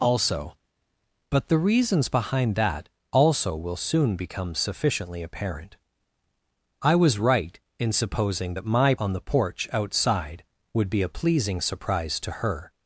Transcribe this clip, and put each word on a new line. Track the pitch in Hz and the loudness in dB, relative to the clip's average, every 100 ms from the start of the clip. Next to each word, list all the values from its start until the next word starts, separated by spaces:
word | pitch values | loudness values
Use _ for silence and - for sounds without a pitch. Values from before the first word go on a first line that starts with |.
Also, | 123 123 - 80 73 - _ _ _ _ _ _ _ | 2 2 0 -2 -6 -14 _ _ _ _ _ _ _
but | 139 - | -2 2
the | 160 | 2
reasons | 185 233 240 170 - | 4 2 4 2 2
behind | 127 110 131 120 | 0 0 0 0
that | 104 107 76 - _ _ | 2 0 -2 -10 _ _
also | 127 156 151 98 | 4 4 4 -2
will | 80 85 | -4 -6
soon | 90 - 165 135 | -6 -2 0 2
become | 92 90 - 90 | 0 -4 -6 -4
sufficiently | 82 - 95 110 - 87 87 | -4 -6 -2 -2 -2 -6 -8
apparent. | 85 - 101 80 82 - _ _ _ _ _ _ _ _ _ _ | -8 -6 -6 -6 -12 -20 _ _ _ _ _ _ _ _ _ _
I | 143 | 2
was | 175 170 101 | 6 4 4
right | 117 123 85 - _ _ | 2 2 0 -12 _ _
in | 117 | -2
supposing | 107 107 - 101 92 92 | 0 -2 0 0 0 -4
that | 90 | -6
my | 95 117 139 131 | -2 2 4 2
on | 101 | 0
the | 92 | -4
porch | - 139 92 - - | 0 0 0 -4 -4
outside | 113 104 - 127 98 78 85 _ _ _ | -4 -2 -2 0 0 -4 -12 _ _ _
would | 113 101 | -2 0
be | 104 | 0
a | 90 | -2
pleasing | - 165 160 104 90 | -2 0 0 0 -4
surprise | - - - 92 82 - | -4 -6 -4 -2 -2 -6
to | - | -8
her. | - 113 80 - _ | -4 -4 -4 -10 _